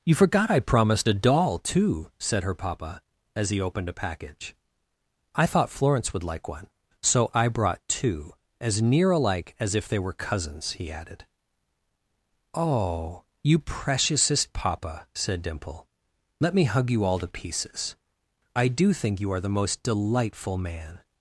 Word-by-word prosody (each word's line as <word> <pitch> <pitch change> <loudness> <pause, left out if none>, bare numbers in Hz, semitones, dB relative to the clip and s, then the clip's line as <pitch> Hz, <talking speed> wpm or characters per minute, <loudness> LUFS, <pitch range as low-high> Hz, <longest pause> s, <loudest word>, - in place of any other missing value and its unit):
"You 165 -2 +5
forgot 200 +5 +5
I 215 - +4
promised 110 -3 +3
a 110 - +6
doll, 135 - +3
too," 175 - 0
said 100 - -1
her 95 0 -2
papa, 85 - -8 0.3
as 105 -2 -1
he 100 -1 -1
opened 90 -1 -4
a 90 - -11
package. - - -9 0.8
"I - - +4
thought - - +2
Florence 140 -4 +1
would - - -5
like 80 -1 -7
one, - - -11 0.3
so - - +4
I 115 0 +4
brought 115 -3 0
two, 75 - -1 0.3
as 110 -3 0
near 140 +12 +4
alike 125 - +1
as 110 -3 -1
if 110 - -2
they 110 - 0
were 95 -2 -4
cousins," 80 -4 -4
he 90 -3 -9
added. 85 +4 -13 1.3
"Oh! 90 - -2 0.2
you 155 +3 +6
preciousest 145 -1 +2
papa," - - -5
said 90 - -2
Dimple; 80 -4 -10 0.5
"let 170 +4 +1
me 190 -4 +5
hug 125 0 +1
you 115 -3 +2
all 95 -1 +2
to 90 0 -6
pieces. 90 - -5 0.6
I 125 0 +4
do 175 +11 +3
think 105 - -3
you 100 -1 -3
are 95 -1 -2
the 100 0 -2
most 100 0 -1
delightful 105 -4 -1
man. 85 -1 -9
105 Hz, 160 wpm, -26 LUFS, 90-135 Hz, 1.3 s, a